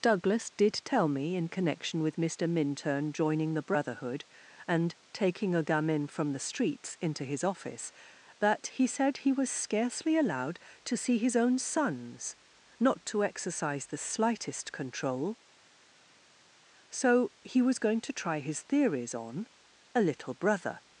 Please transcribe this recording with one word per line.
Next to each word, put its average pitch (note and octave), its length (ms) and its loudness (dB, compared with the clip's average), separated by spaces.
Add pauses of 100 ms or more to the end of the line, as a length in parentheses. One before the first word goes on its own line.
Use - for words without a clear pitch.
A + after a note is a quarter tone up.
"Douglas G#3 560 4
did G#3+ 260 4
tell G#3 240 2
me D3 280 0
in E3+ 120 0
connection E3+ 540 0
with D#3 160 0
Mister E3 300 0
Minturn D3 640 0
joining D#3 400 0
the D#3 80 0
Brotherhood C3 640 -4 (420)
and E3+ 280 2 (180)
taking F#3 400 0
a E3+ 80 4
gamin D#3 460 0
from D3 260 -2
the C3+ 60 -6
streets - 600 -4
into D#3 240 -4
his C3+ 200 -4
office, E3 480 -6 (480)
that - 340 2
he C4 140 2
said C4+ 300 0
he - 140 2
was C4 200 0
scarcely B3 680 0
allowed D#3 400 0 (280)
to A#3+ 120 -2
see A#3+ 220 2
his A#3 160 2
own B3 240 4
sons, B2+ 760 -4 (440)
not - 260 2
to G#3 180 -2
exercise D#3 600 -4
the - 120 -8
slightest - 760 -2
control, C#3 600 -4 (1600)
so B3 400 4 (120)
he B3+ 200 2
was B3+ 160 2
going A3+ 220 2
to - 120 -8
try D#3+ 240 -4
his D3 240 -4
theories E3+ 540 0
on A#2+ 320 -6 (480)
a - 60 4
Little D3 340 0
Brother. F#3+ 460 -2 (200)